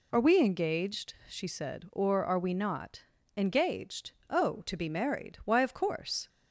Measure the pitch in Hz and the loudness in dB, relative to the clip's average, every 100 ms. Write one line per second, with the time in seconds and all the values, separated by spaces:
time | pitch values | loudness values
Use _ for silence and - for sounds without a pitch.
0 | _ 233 262 370 226 180 160 160 196 - | _ 4 6 6 6 2 0 0 -2 -6
1 | - - - - 180 - 139 - 170 - | -12 -18 -16 -8 -8 -6 -8 -8 -8 0
2 | 196 196 - 185 180 180 208 156 - - | 2 2 2 0 0 0 0 -2 -6 -16
3 | _ _ _ - 196 254 349 - - - | _ _ _ 0 2 2 2 -2 -8 -12
4 | - _ _ 214 247 - - 175 165 160 | -14 _ _ 0 0 -2 -8 -6 -4 -2
5 | 269 - - - - 233 262 - 403 - | -2 -4 -8 -12 0 2 2 -2 -2 -2
6 | - - - _ _ | -6 -8 -8 _ _